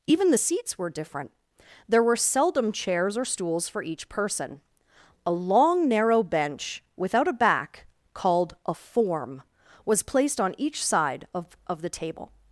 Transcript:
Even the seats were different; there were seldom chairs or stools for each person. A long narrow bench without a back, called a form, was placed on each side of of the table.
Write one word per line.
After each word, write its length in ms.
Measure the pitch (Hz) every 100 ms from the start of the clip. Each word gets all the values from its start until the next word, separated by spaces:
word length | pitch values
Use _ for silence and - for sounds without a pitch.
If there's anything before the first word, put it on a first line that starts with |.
| -
Even 240 | 330 381
the 60 |
seats 420 | 233 - 359 - -
were 120 | 175
different; 420 | 156 156 143 139 _ _ _ - - -
there 120 | 226
were 140 | 233
seldom 560 | 233 - 262 330 320 220
chairs 460 | - - 175 190 208
or 80 |
stools 440 | 254 - 175 165 -
for 140 | 214
each 260 | 165 160 -
person. 540 | - 202 - 139 143 _ _ _ _ - _ -
A 60 |
long 560 | 175 180 202 311 359 311
narrow 340 | 214 226 226
bench 600 | 180 160 147 139 - - _ -
without 300 | 185 226 311
a 80 |
back, 540 | 240 220 151 151 - - _ _
called 420 | - 190 175 175 - -
a 100 | 165
form, 680 | - 240 208 160 120 135 _ _ _ - -
was 180 | 214
placed 360 | - 269 277 -
on 140 | 220 -
each 300 | 294 - -
side 400 | 185 147 127 -
of 240 | 180 165 - -
of 160 | 165
the 80 | 170
table. 420 | - 160 160 - _ _